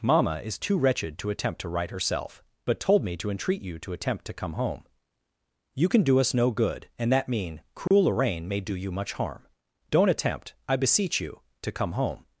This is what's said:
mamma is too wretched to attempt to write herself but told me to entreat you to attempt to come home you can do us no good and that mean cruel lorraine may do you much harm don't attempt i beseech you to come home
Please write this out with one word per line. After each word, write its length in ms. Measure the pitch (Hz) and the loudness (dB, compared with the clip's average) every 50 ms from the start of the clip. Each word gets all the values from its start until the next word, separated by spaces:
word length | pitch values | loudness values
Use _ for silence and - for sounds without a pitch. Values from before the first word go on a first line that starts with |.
mamma 400 | - 117 147 175 135 87 78 76 - | 2 4 4 4 2 2 -2 -4 -6
is 140 | 107 - | -8 -8
too 200 | - - - 202 | -8 -2 -2 0
wretched 400 | 170 131 131 123 - - 82 78 - | 2 2 2 2 0 -4 -6 -8 -6
to 100 | - 104 | -4 -4
attempt 320 | 101 - - 113 87 - | -4 -2 -4 -4 -4 -4
to 80 | - 87 | -6 -4
write 220 | 85 85 87 85 | -2 -2 -2 -4
herself 520 | 101 92 - - 90 71 - - - - _ _ _ _ _ | -6 -6 -2 -2 -2 -2 -4 -8 -14 -20 _ _ _ _ _
but 140 | - 120 - | -2 -2 0
told 240 | - - 202 190 123 | 4 4 4 4 4
me 120 | 92 87 | 0 -4
to 120 | 82 - 104 | -4 -4 -4
entreat 320 | 101 95 - - 196 - | -4 -2 -2 -2 -2 -2
you 160 | 104 92 85 80 | -4 -8 -8 -8
to 140 | - - 90 | -6 -8 -8
attempt 320 | - - 131 113 92 _ | -4 -2 -4 -4 -4 _
to 80 | - 95 | -12 -8
come 200 | - 101 87 80 | -6 -6 -6 -4
home 300 | 104 131 104 73 - - _ _ _ _ _ _ _ _ _ _ _ _ _ _ _ _ _ _ | -2 -4 -4 -4 -6 -10 _ _ _ _ _ _ _ _ _ _ _ _ _ _ _ _ _ _
you 140 | 127 156 | 0 2
can 160 | 180 - 226 165 | 4 4 4 6
do 160 | 135 131 131 | 6 4 4
us 140 | 131 - - | 4 2 2
no 180 | 123 120 127 | 2 2 2
good 360 | 110 113 113 90 69 65 - - _ - | 2 2 0 0 0 -4 -10 -16 _ -2
and 140 | 120 117 127 | 2 2 2
that 160 | 135 - - | 2 2 0
mean 320 | 123 110 92 85 80 78 _ _ _ | -2 -2 -2 -4 -8 -10 _ _ _
cruel 300 | - - - 196 202 190 | -6 2 4 6 6 6
lorraine 420 | 131 98 104 135 117 87 82 82 | 4 4 4 2 0 0 -2 -4
may 120 | 90 98 101 | -2 -4 -4
do 160 | 95 - 98 | -2 -4 -4
you 160 | 92 92 98 | -4 -4 -4
much 220 | 87 95 101 - - | -2 -4 -4 -4 -4
harm 340 | - 117 80 64 55 - _ _ _ _ _ _ _ _ _ | -4 -4 -4 -4 -10 -16 _ _ _ _ _ _ _ _ _
don't 200 | - 160 202 202 | 4 4 6 4
attempt 440 | - - - 127 78 62 - - _ _ _ | 2 2 0 -2 -2 -2 -8 -16 _ _ _
i 80 | - 135 | -2 0
beseech 460 | 131 131 123 - - 202 170 - - | 2 2 2 2 2 0 0 -2 -4
you 200 | 87 73 - - _ _ _ _ | -4 -6 -8 -12 _ _ _ _
to 100 | - 113 | -8 -8
come 220 | - - 107 87 90 | -2 -2 -4 -2 0
home 320 | 123 135 92 69 - - _ _ _ | -2 -2 -2 -4 -8 -14 _ _ _